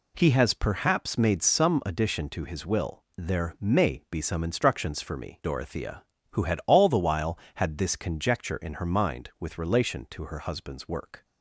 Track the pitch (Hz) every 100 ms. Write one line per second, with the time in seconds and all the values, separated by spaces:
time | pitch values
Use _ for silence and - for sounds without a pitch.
0 | _ - 170 127 117 - - 98 170 190
1 | - - 113 90 - - 165 165 - 85
2 | 110 - 73 - 76 78 80 104 69 -
3 | _ - 85 90 82 - 101 147 135 71
4 | _ 80 - 85 82 - 139 - 76 76
5 | - 71 53 - 80 69 67 80 55 -
6 | _ _ _ - 82 85 - 160 202 117
7 | 85 78 78 82 - - 87 76 95 -
8 | 92 80 123 120 - - 82 73 87 95
9 | 92 62 - _ 82 - 85 117 - 71
10 | 57 - 78 76 - 80 - 65 - 85
11 | - - _ _